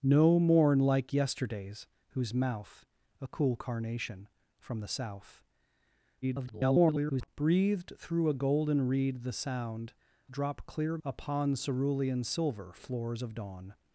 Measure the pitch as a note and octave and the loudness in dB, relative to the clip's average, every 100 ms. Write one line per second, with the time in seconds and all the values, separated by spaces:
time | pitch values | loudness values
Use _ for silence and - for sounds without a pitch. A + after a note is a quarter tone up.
0 | C3+ C#3+ D#3+ F3 E3+ E3 D3+ C#3 C3+ C3+ | 6 6 8 6 6 6 6 6 4 2
1 | C3 C#3 C#3 - A#2 G#2+ G2 G#2 - _ | 0 -2 -2 -2 -4 -4 -8 -12 -18 _
2 | _ C3 A#2 A#2+ C3 A2 G#2 - _ _ | _ -4 -2 0 0 -2 -8 -20 _ _
3 | _ _ C3+ - C#3 A#2 - A#2 A2+ A#2 | _ _ -12 -2 0 0 -4 -4 -4 -6
4 | - G2 G2 _ _ _ - A2+ G#2 - | -8 -12 -16 _ _ _ -8 -8 -6 -6
5 | A#2 G2+ - - _ _ _ _ _ _ | -6 -8 -14 -20 _ _ _ _ _ _
6 | _ _ C3 B2+ B2+ G2+ C3+ C3+ E3 D3+ | _ _ -4 -4 -8 -2 4 6 6 4
7 | D3 C3+ - - D3+ F3+ G3 G3+ - - | 0 -2 -6 -2 2 4 4 0 -6 -18
8 | - E3+ D#3+ C3+ C3+ D3 D3+ C#3+ B2+ C3+ | -4 0 0 0 0 2 2 2 2 2
9 | C3+ B2+ B2 - C#3 B2+ A#2 A2 A2+ _ | 0 -2 -6 -6 -4 -4 -4 -6 -10 _
10 | _ _ - B2+ C#3+ C#3+ - - D#3 D#3+ | _ _ -12 -4 -4 -4 -8 -4 -2 -2
11 | C#3+ - - C#3+ C#3+ C3+ - B2+ C#3 C#3 | -6 -8 -4 0 0 0 -2 0 0 0
12 | C3+ B2+ A#2 - D#3+ G#2+ F2+ - - B2 | 0 -2 -2 -2 -2 -2 -12 -14 -6 -4
13 | A#2 A#2 A#2 A2 G2+ F#2 F#2+ - _ | -4 -4 -6 -8 -8 -10 -14 -16 _